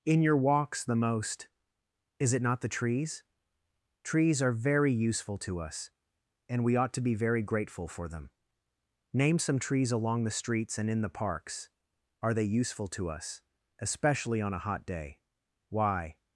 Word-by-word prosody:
In 160 Hz, +1 st, +5 dB
your 155 Hz, -1 st, +6 dB
walks 145 Hz, +1 st, +3 dB
the 120 Hz, -, 0 dB
most? 115 Hz, -2 st, 0 dB, 0.7 s
Is 135 Hz, -3 st, +3 dB
it 130 Hz, -, +2 dB
not 120 Hz, 0 st, +1 dB
the 120 Hz, -, -3 dB
trees? 125 Hz, +8 st, -2 dB, 0.8 s
Trees 160 Hz, -2 st, +3 dB
are 125 Hz, -1 st, +4 dB
very 145 Hz, +4 st, +3 dB
useful 115 Hz, -3 st, 0 dB
to 90 Hz, -2 st, -5 dB
us, 80 Hz, -1 st, -8 dB, 0.6 s
and 120 Hz, -1 st, 0 dB
we 120 Hz, +1 st, +4 dB
ought 125 Hz, +1 st, +2 dB
to 125 Hz, -, -2 dB
be 120 Hz, -, +3 dB
very 115 Hz, +1 st, +1 dB
grateful 105 Hz, -4 st, -3 dB
for 85 Hz, +2 st, -8 dB
them. 80 Hz, -2 st, -13 dB, 0.8 s
Name 145 Hz, +7 st, +5 dB
some 145 Hz, -4 st, +1 dB
trees 130 Hz, 0 st, +1 dB
along 115 Hz, 0 st, +1 dB
the 110 Hz, -1 st, -1 dB
streets 115 Hz, -3 st, -2 dB
and 110 Hz, 0 st, -1 dB
in 110 Hz, 0 st, 0 dB
the 105 Hz, -, -2 dB
parks. -, -, -5 dB, 0.5 s
Are 115 Hz, +1 st, +1 dB
they 110 Hz, 0 st, +1 dB
useful 110 Hz, -4 st, -2 dB
to 90 Hz, -1 st, -5 dB
us, 80 Hz, -, -8 dB, 0.3 s
especially 120 Hz, -7 st, +1 dB
on 100 Hz, -1 st, -2 dB
a 90 Hz, -, -7 dB
hot 100 Hz, -2 st, -4 dB
day? 80 Hz, -6 st, -8 dB, 0.5 s
Why? 95 Hz, -6 st, 0 dB
115 Hz, 170 wpm, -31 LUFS, 105-130 Hz, 0.8 s, your